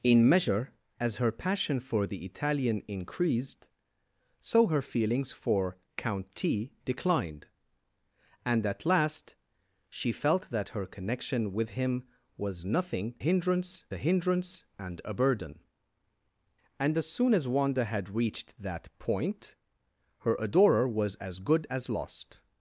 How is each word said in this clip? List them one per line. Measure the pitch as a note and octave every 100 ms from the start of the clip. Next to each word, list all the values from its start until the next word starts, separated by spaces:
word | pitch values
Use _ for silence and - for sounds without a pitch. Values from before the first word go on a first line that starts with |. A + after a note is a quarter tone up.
In | B2 A#2+ A#2
measure | F3+ C#3+ G2+ B2+ _ _ _
as | A#2 G#2+
her | A#2+
passion | - F3+ G3 - C3
for | - A2 G2
the | F#2+
Italian | F2 - D3 D3 B2+ G#2+ -
increased, | G2 F2+ - F3 A#2 C#3 - _ _ _ _ _ _ _ _
so | - A#3 A3
her | D3+
feelings | - A#2+ G#2+ B2 C3
for | - B2 G2+ F#2 - _
Count | - A#2+ G2 F#2+
T | - F3+ A2 B2 _
declined, | - B2 F3+ D#3 F2 D2 - _ _ _ _ _ _ _ _ _
and | B2 A#2
at | G#2 G2+
last | D#3+ F3+ D3+ - - - _ _ _ _ _
she | - A#2+
felt | A2 C#3+ F3+ -
that | A2+ G2
her | A2 F#2
connection | - F#2+ B2+ - B2+ G#2+
with | G2 A2+
him | C3 B2+ B2+ - _ _
was | - G2+ F2+
nothing | F2+ D3 F#3 F#2+ G#2+ -
hindrance | C#3+ F#3 F3+ F3+ F3+ - -
a | F2+
hindrance | B2+ F#3 F3+ F3+ F3+ - - -
and | F#2+ F2
a | -
burden, | G#2 C3+ A2+ D#2+ C2+ _ _ _ _ _ _ _ _ _ _ _ _
and | C#3+ D#3
as | D#3
soon | - B3+ G#3
as | B2+
Wanda | C3 C#3 C3
had | A2 G#2+ F#2+
reached | G#2 A#2 - - -
that | G2 E2+ - _
point, | - F#2+ D3+ G#3 - - _ _ _ _ _ _
her | A2+ A2+
adorer | A2 D3+ G3+ A2+ B2+
was | A2 G#2 -
as | F#2+ F2+
good | F#2+ D#3+ D#3
as | C3 -
lost. | G2+ D2 - - - _ _